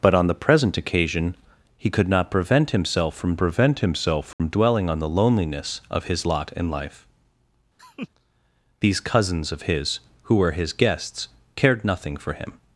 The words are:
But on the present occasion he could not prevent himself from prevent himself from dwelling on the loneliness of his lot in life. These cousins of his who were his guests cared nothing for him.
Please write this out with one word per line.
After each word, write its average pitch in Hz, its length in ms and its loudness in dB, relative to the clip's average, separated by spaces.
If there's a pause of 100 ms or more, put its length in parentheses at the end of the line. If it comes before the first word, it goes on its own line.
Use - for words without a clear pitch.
But 190 140 6
on 90 120 4
the 85 80 0
present 139 420 2
occasion 85 580 -2 (420)
he - 120 -4
could 95 200 0
not 92 220 2
prevent 123 400 2
himself 85 440 0
from 87 220 -2
prevent 117 420 2
himself 80 460 -2
from - 220 -4
dwelling 104 420 2
on 80 100 -2
the 78 100 -4
loneliness 90 800 0
of - 160 -4
his 87 220 -4
lot 78 280 -2
in 85 160 -4
life. 71 360 -8 (1700)
These 98 200 2
cousins 90 520 0
of 76 100 -10
his 73 380 -4 (240)
who 117 120 2
were 90 160 2
his 80 200 -4
guests - 560 -2 (280)
cared 127 280 2
nothing 87 320 -4
for - 160 -8
him. - 260 -12 (180)